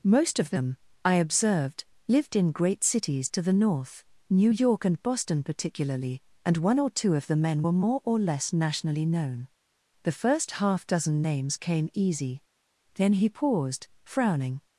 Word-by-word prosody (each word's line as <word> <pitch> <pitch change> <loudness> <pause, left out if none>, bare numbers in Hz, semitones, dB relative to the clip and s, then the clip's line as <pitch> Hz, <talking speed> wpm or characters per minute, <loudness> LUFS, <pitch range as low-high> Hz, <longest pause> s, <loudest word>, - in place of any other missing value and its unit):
Most 250 +11 +4
of 150 - 0
them, 130 -2 -3 0.3
I 185 0 +5
observed, 170 - +1 0.2
lived 265 +2 +2
in 180 -6 +3
great 175 +6 0
cities 150 - +1
to 190 - -1
the 185 +2 +1
North, 190 -10 0 0.3
New 195 +3 +5
York 230 -2 +3
and 170 -4 +1
Boston 210 - -1
particularly, 140 -5 -5 0.2
and 170 -1 +3
one 200 - +2
or 280 -2 +1
two 195 -10 +1
of 145 - -4
the 155 - +1
men 155 0 +1
were 170 +2 +1
more 210 +10 +1
or 230 -1 +1
less 160 -5 -1
nationally 155 -1 -1
known. 140 -7 -2 0.6
The 170 - 0
first 265 - 0
half 195 -3 -1
dozen 155 -4 0
names 145 -2 -1
came 165 -2 -2
easy. 150 -10 -2 0.5
Then 195 +1 +3
he 205 +3 +3
paused, 195 - -2 0.2
frowning. 145 - -1
170 Hz, 165 wpm, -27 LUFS, 150-205 Hz, 0.6 s, I